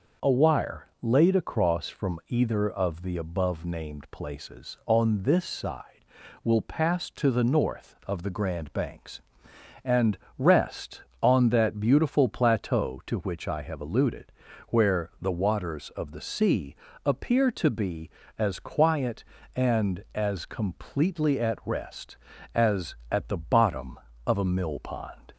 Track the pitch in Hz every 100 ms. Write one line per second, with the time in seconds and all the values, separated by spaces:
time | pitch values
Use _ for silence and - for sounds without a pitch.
0 | _ _ 139 127 160 139 - 80 - _
1 | 113 127 175 185 - - 90 82 - -
2 | 95 82 _ 120 120 107 104 98 92 82
3 | 92 87 80 85 92 85 85 85 78 73
4 | - - 78 71 - - - - - 113
5 | 113 104 98 175 - - 95 64 - _
6 | _ - - - 113 113 - - 160 175
7 | - - 139 123 120 151 90 - - _
8 | - 95 92 90 101 87 76 - - 85
9 | - - _ _ - - - - 131 123
10 | 113 101 - - 139 175 - - - -
11 | - _ 120 127 123 117 110 101 110 143
12 | 156 - 123 - 120 113 - 117 69 65
13 | - 107 95 85 - 80 76 78 76 104
14 | 139 - - _ - - - 117 104 90
15 | 82 _ 95 87 98 107 90 76 - -
16 | 78 - - - 214 113 69 - - -
17 | - 135 - 247 269 - 151 110 98 82
18 | 82 - - - 104 92 - - 160 156
19 | 127 110 - - - - 127 117 101 87
20 | - 107 104 98 - - 101 - - 131
21 | 180 170 151 131 113 110 - 82 - -
22 | - - - - - 117 113 98 87 -
23 | - 104 - 87 - 120 107 69 65 58
24 | - - - 101 95 92 85 71 - -
25 | - - -